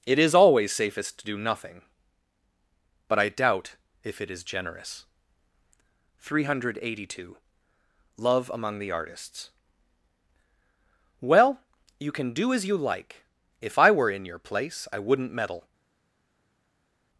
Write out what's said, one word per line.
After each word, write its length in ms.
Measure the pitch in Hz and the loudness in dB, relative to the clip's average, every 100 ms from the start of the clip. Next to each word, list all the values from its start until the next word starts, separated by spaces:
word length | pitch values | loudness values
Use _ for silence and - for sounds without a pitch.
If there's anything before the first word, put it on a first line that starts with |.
| - | 2
It 100 | 135 | 2
is 160 | 160 | 6
always 380 | 175 196 127 104 | 8 8 8 2
safest 480 | - 107 104 - - | -2 -4 -4 -10 -12
to 60 | |
do 120 | 104 104 | -10 -6
nothing. 460 | 110 101 - 87 _ _ _ _ _ _ _ _ _ _ _ _ _ | -4 -4 -8 -18 _ _ _ _ _ _ _ _ _ _ _ _ _
But 120 | 104 | 0
I 100 | 104 | 0
doubt 460 | - 127 98 - - _ _ | 2 2 2 -4 -20 _ _
if 180 | 107 - | -14 -10
it 100 | 92 | -10
is 140 | 90 | -10
generous." 600 | 90 95 90 85 - - - _ _ _ _ _ _ _ _ _ _ _ | -8 -8 -8 -10 -16 -16 -20 _ _ _ _ _ _ _ _ _ _ _
Three 280 | - 151 | -4 -2
hundred 340 | 139 139 120 107 | 0 -2 -2 -4
eighty 380 | 117 107 95 - | -8 -8 -10 -12
two 180 | 87 98 _ _ _ _ _ _ _ - | -14 -20 _ _ _ _ _ _ _ -4
Love 320 | 120 127 123 | 2 2 0
Among 260 | 117 107 104 | -6 -6 -6
the 140 | 101 | -6
Artists 580 | 85 80 - - - - _ _ _ _ _ _ _ _ _ _ _ _ _ _ _ _ _ | -6 -6 -14 -18 -18 -20 _ _ _ _ _ _ _ _ _ _ _ _ _ _ _ _ _
"Well, 400 | 127 175 262 262 _ _ _ _ | 6 8 8 4 _ _ _ _
you 140 | 147 | -8
can 200 | 147 127 | -4 -4
do 200 | 120 240 | -2 0
as 120 | 254 | 0
you 120 | 190 196 | 0 -2
like. 480 | 135 92 - - _ _ _ _ | -2 -4 -8 -20 _ _ _ _
If 160 | 113 - | -4 4
I 140 | 180 | 4
were 180 | 190 113 | 4 0
in 160 | 98 | -2
your 140 | 92 85 | -10 -16
place, 480 | - 101 147 - - | -6 -6 -6 -12 -10
I 60 | 101 | -8
wouldn't 340 | 101 135 127 | 0 0 0
meddle." 340 | 120 101 87 _ _ _ _ _ _ _ _ _ _ _ _ _ _ _ | -6 -8 -8 _ _ _ _ _ _ _ _ _ _ _ _ _ _ _